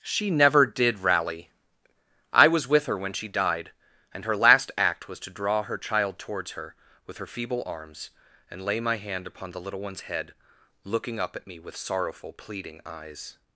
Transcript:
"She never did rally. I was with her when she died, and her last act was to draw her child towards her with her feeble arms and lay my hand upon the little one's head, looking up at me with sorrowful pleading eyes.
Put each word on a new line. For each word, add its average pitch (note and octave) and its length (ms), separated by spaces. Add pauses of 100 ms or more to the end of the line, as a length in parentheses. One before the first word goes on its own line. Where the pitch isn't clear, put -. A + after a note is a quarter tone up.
"She - 280
never C#3+ 340
did A#2 360
rally. E2+ 500 (800)
I C3 140
was D#3+ 200
with D3 200
her G#2+ 100
when F#2+ 160
she A2 140
died, F2+ 440 (400)
and G2 140
her A2 100
last A#2 400
act F#2 320
was F#2 120
to - 100
draw G2+ 340
her G#2 140
child G2+ 400
towards G2 340
her D#2+ 240 (300)
with - 140
her G2 80
feeble A#2+ 400
arms D#2 420 (400)
and F#2+ 160
lay G#2 140
my A#2 180
hand F#2+ 300
upon F2+ 240
the F2 100
little F#2+ 200
one's G2 200
head, D#2+ 320 (500)
looking A2+ 360
up F2+ 160
at - 120
me F2+ 120
with E2 180
sorrowful F2 560
pleading F2+ 500
eyes. D#2 540 (180)